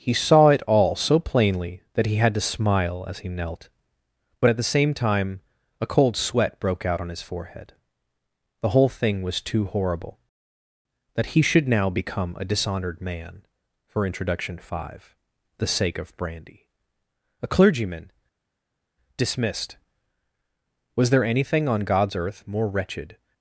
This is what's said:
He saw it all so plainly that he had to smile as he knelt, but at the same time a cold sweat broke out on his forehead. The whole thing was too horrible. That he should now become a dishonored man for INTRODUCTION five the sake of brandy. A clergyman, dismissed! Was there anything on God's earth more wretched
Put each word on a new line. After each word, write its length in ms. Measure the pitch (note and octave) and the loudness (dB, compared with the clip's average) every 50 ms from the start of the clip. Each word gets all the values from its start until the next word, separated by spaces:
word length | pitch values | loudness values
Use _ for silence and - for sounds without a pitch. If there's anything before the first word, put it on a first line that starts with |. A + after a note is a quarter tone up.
| _ | _
He 120 | B2 A#2+ | 0 -2
saw 340 | - - - D#3+ D#3 D3+ D3+ | 0 4 6 8 8 10 8
it 140 | C#3+ - - | 6 4 2
all 320 | - A2 G#2+ G2 E2+ - | 4 4 4 4 4 2
so 240 | - - - D3 E3 | -2 2 2 2 2
plainly 640 | - - - B2+ A2 G2+ F#2+ F2+ F2 F2 F#2 F#2 _ _ _ | 2 0 2 4 4 4 2 0 -4 -6 -8 -12 _ _ _
that 140 | - A2 | 0 0
he 80 | A2 G#2+ | 0 2
had 180 | G#2 A#2+ A2+ G#2 | 2 2 2 2
to 80 | G#2+ | 0
smile 640 | - - - - A2 G#2 G2 G2 F2+ F2 F2 F2+ F#2 | -4 -4 -4 0 2 2 2 2 2 -2 -4 -6 -8
as 120 | E2+ F2+ - | -10 -10 -10
he 100 | - F#2 | -8 -8
knelt, 400 | F2+ F2 E2+ E2 E2 - - _ _ _ _ _ _ _ _ _ _ _ _ _ _ _ | -6 -6 -6 -6 -8 -10 -14 _ _ _ _ _ _ _ _ _ _ _ _ _ _ _
but 100 | - | 2
at 100 | A#2+ A2+ | 2 2
the 160 | A#2 A#2 - | 2 -2 0
same 220 | - D3 C#3+ D3+ C#3+ | 2 2 2 2 0
time 460 | - B2 A2 G#2 G2+ G2 F#2+ F#2+ F#2+ _ _ _ _ _ _ _ _ | 0 0 0 2 0 0 -2 -6 -10 _ _ _ _ _ _ _ _
a 60 | A#2 | -8
cold 280 | - - D#3 C#3 B2 A2 | 0 4 4 4 4 2
sweat 460 | - - - - A#2+ G#2+ - - _ | -2 -6 -2 0 0 0 0 -2 _
broke 240 | - F#2+ F#2 F2 - | -4 -4 -2 -2 -2
out 160 | F2+ F2 F2 | -4 -2 -2
on 80 | F2+ F2 | -4 -8
his 120 | E2+ - | -10 -12
forehead. 520 | - - F2+ F2 F2 F2 - - - - _ _ _ _ _ _ _ _ _ _ _ _ _ _ _ _ _ _ | -12 -10 -10 -10 -10 -12 -14 -18 -18 -18 _ _ _ _ _ _ _ _ _ _ _ _ _ _ _ _ _ _
The 80 | - G#2+ | -4 2
whole 200 | F#2+ C3+ C3+ C3 | 4 4 4 4
thing 340 | - - B2+ A2 G2+ G2 | 0 -2 -2 -2 -2 -2
was 180 | F#2 F2+ F2+ - | -4 -6 -6 -6
too 240 | _ - - A2 G#2 | _ -4 -2 -2 -2
horrible. 560 | F#2+ - G#2 F#2+ F2+ F2 E2 - - - _ _ _ _ _ _ _ _ _ _ _ _ _ _ _ _ _ _ _ _ | -2 -2 -4 -2 -2 -4 -6 -8 -16 -16 _ _ _ _ _ _ _ _ _ _ _ _ _ _ _ _ _ _ _ _
That 200 | - A2+ - - | -4 -4 2 2
he 60 | D#3+ | 2
should 260 | D3 - - E3 C#3+ | 2 4 2 2 2
now 240 | C3 A#2 G#2 G2 F#2+ | 4 0 2 0 0
become 460 | F2+ F#2+ F#2 - - G2 F#2 F2 E2+ - | -2 -4 -6 -6 -6 -6 -6 -6 -6 -10
a 60 | F#2 | -6
dishonored 560 | F#2 G#2 - - G#2 G2 F#2+ F2+ F2+ E2+ E2 | -4 -4 -4 -2 -4 -4 -4 -6 -6 -8 -8
man 440 | F2+ F2+ F2 E2+ E2 F2 F2 G2 _ _ _ _ _ _ _ _ _ _ | -10 -10 -8 -10 -12 -14 -18 -20 _ _ _ _ _ _ _ _ _ _
for 180 | _ G#2+ G2+ | _ -2 -2
INTRODUCTION 520 | F#2+ F2 - F#2+ F#2 F2 - - - F2+ E2+ | -2 -2 -4 -4 -4 -4 -4 -6 -10 -10 -12
five 580 | - - F#2 E2+ D#2 D2+ - - _ _ _ _ _ _ _ _ _ _ _ | -10 -10 -8 -8 -8 -10 -14 -18 _ _ _ _ _ _ _ _ _ _ _
the 100 | - A2 | -6 -4
sake 320 | - - - G2+ F2 - - | -4 -2 -2 -2 -2 -2 -6
of 180 | D#2+ - _ | -10 -12 _
brandy. 520 | - F2+ E2 E2 E2 - - - _ _ _ _ _ _ _ _ _ _ _ _ _ _ _ _ _ | -8 -8 -8 -8 -10 -16 -20 -20 _ _ _ _ _ _ _ _ _ _ _ _ _ _ _ _ _
A 60 | - - | -8 -2
clergyman, 640 | - - F#3 G#3 D#3+ A#2 A2 F#2 E2+ E2 E2 - _ _ _ _ _ _ _ _ _ _ _ _ _ _ _ _ _ _ _ _ _ | 4 6 6 6 4 2 -4 -6 -6 -12 -14 -18 _ _ _ _ _ _ _ _ _ _ _ _ _ _ _ _ _ _ _ _ _
dismissed! 640 | - B2+ - - C3 A#2+ G#2 - - - - - _ _ _ _ _ _ _ _ _ _ _ _ _ _ _ _ _ _ _ _ _ _ _ _ | -4 -4 -4 -2 -4 -4 -4 -4 -8 -12 -12 -16 _ _ _ _ _ _ _ _ _ _ _ _ _ _ _ _ _ _ _ _ _ _ _ _
Was 140 | - B2+ A#2+ | 0 2 4
there 120 | C3 C3 A2 | 4 2 2
anything 460 | A2+ A2+ C3 C#3 - - D#3 D#3 C#3 | 2 0 -2 0 0 -2 -2 0 0
on 220 | A2+ G#2 G2+ F2 | 0 -2 0 0
God's 260 | G2 F#2 G#2 G2+ - | 2 2 2 0 -2
earth 260 | F#2 E2+ F#2+ - - _ | -4 -6 -6 -8 -10 _
more 220 | G2 G2+ G#2+ A2+ | -8 -4 -4 -4
wretched 500 | G#2 G2 G2 F2 - - - D2 F2 - _ _ _ _ _ | -2 -2 -4 -4 -4 -10 -12 -12 -12 -18 _ _ _ _ _